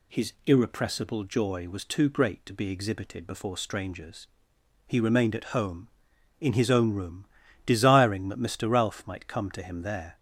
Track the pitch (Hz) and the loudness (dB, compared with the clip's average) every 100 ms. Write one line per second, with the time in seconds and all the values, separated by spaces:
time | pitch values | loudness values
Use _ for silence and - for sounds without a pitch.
0 | _ - 107 _ - 135 110 - 117 - | _ -4 -4 _ 4 4 4 -2 -4 -4
1 | 101 113 95 123 101 92 87 98 - - | -6 -6 -4 -2 -2 -4 -8 -10 -6 0
2 | 147 139 120 87 - 98 101 92 101 104 | 2 4 0 0 -14 -6 -6 -4 -4 -6
3 | 95 90 85 92 104 90 - 104 95 87 | -8 -12 -12 -8 -8 -8 -6 -6 -6 -10
4 | 80 - - _ _ _ _ _ _ 127 | -14 -18 -20 _ _ _ _ _ _ 0
5 | 110 120 117 113 - 131 98 87 101 _ | 4 4 2 -2 -4 -4 -4 -8 -16 _
6 | _ _ _ _ 151 110 120 123 113 101 | _ _ _ _ -2 2 4 4 4 0
7 | 90 90 101 _ _ _ - 117 131 135 | -6 -12 -18 _ _ _ 0 6 8 8
8 | 120 95 95 101 117 - 113 120 107 - | 6 2 -6 -4 -4 -2 2 2 2 -4
9 | - 92 - 123 98 95 90 87 95 104 | -12 -12 -8 -6 -6 -8 -10 -8 -6 -8
10 | 85 - | -10 -18